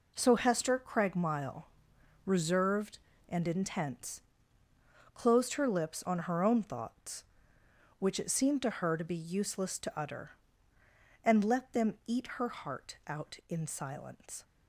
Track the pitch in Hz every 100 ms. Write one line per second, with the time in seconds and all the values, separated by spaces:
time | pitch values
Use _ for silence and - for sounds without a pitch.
0 | _ - 254 233 254 233 - 254 - 233
1 | 196 175 170 147 139 - - - _ _
2 | - _ - 190 160 185 190 202 208 -
3 | _ _ - 175 170 170 196 - 147 123
4 | - - _ _ _ _ _ _ _ -
5 | - - 240 240 247 - 277 180 156 -
6 | - 180 165 170 196 240 190 120 113 _
7 | - - - _ _ _ _ _ _ _
8 | 190 - - - 269 285 240 - 175 160
9 | 165 170 165 190 202 - 190 - - -
10 | 147 123 151 - _ _ _ _ _ _
11 | - _ 233 220 208 254 262 240 220 185
12 | - 240 - - 240 - 143 135 - -
13 | - 151 - - _ 165 156 - 139 139
14 | 127 123 - - - _